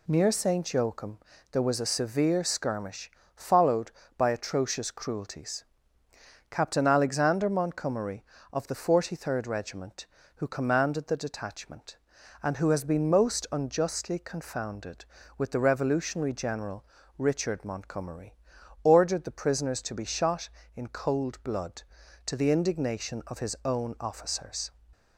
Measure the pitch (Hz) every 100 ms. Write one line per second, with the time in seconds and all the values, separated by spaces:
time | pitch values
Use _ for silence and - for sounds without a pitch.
0 | - 160 196 214 196 180 170 135 117 -
1 | 104 107 _ - _ 135 127 117 113 -
2 | 120 131 151 175 170 - 127 104 98 -
3 | - _ _ _ - 180 165 113 113 -
4 | - - 123 117 - 143 127 - 117 -
5 | - 110 98 80 101 - _ _ _ _
6 | _ _ - - _ - 156 151 139 143
7 | 139 135 151 185 202 196 175 - 147 120
8 | 104 98 _ - - 135 - 135 - 170
9 | 170 170 - 131 117 107 104 98 92 -
10 | - _ _ _ 151 - 127 127 139 151
11 | 147 151 147 - 104 - - - - -
12 | _ _ - - 147 135 156 151 139 151
13 | 151 175 233 - - 147 135 - 165 -
14 | - 175 - 170 - 123 107 101 92 82
15 | - - - - 135 127 131 135 135 151
16 | - 170 147 123 123 110 104 101 _ _
17 | _ - 139 135 - 104 104 98 - 101
18 | 90 85 101 _ - - - - 156 165
19 | 180 180 - - 147 135 139 127 - 113
20 | 110 - 165 175 - - - - 120 -
21 | - 139 131 - 131 104 87 - - -
22 | - - - 127 139 151 175 160 131 113
23 | - 117 - 123 113 - 131 123 117 113
24 | 113 - - - - - - _ - -
25 | _